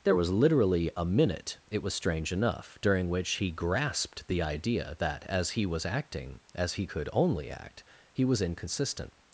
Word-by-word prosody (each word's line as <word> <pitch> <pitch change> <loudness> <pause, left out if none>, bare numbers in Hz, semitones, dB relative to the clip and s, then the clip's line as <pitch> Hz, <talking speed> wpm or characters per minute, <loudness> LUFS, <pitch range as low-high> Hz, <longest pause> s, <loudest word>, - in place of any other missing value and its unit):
There 95 - +6
was 90 0 +2
literally 95 - +5
a 85 - -1
minute, 90 - +2
it - - -2
was - - -2
strange 80 -1 -1
enough, - - -2
during 95 -3 +3
which 90 +1 0
he 95 -3 -1
grasped 85 +3 -1
the 90 -1 0
idea 75 +9 -2
that - - -3
as 90 -3 0
he 110 - 0
was 85 -4 -2
acting, 65 0 -5 0.2
as 90 0 -1
he 100 -1 -3
could - - -5
only - - +2
act, - - -13 0.3
he 130 - +2
was 130 -3 +3
inconsistent. 85 -3 -3
90 Hz, 180 wpm, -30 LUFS, 85-100 Hz, 0.3 s, There